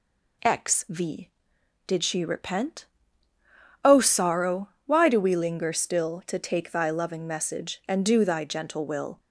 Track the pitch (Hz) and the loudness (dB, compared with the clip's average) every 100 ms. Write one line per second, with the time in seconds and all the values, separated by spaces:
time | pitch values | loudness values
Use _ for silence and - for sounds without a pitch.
0 | _ _ _ _ - 175 - - - 165 | _ _ _ _ 0 0 -2 -4 -4 -4
1 | 170 - 180 _ _ _ _ _ - 180 | -4 -6 -14 _ _ _ _ _ -4 -2
2 | - 190 165 165 - 185 285 - - _ | 0 -2 -2 -6 -4 -4 -4 -8 -20 _
3 | _ _ _ _ _ - - _ 277 277 | _ _ _ _ _ -20 -20 _ 6 8
4 | - - 180 170 180 180 202 _ - 302 | 6 2 2 0 0 -2 -6 _ 0 4
5 | 339 233 185 175 170 170 165 160 - 175 | 6 4 4 2 0 -2 -4 -4 -2 -2
6 | 160 170 - 180 - 175 165 170 160 160 | -2 -6 -8 -8 -2 -4 -2 -2 -2 -2
7 | 170 165 160 156 - 160 170 - - 190 | -4 -6 -8 -6 -6 -6 -8 -12 -4 0
8 | 196 233 190 160 156 160 156 156 151 147 | 4 4 4 0 -4 -8 -6 -6 -4 -4
9 | 139 - _ | -6 -10 _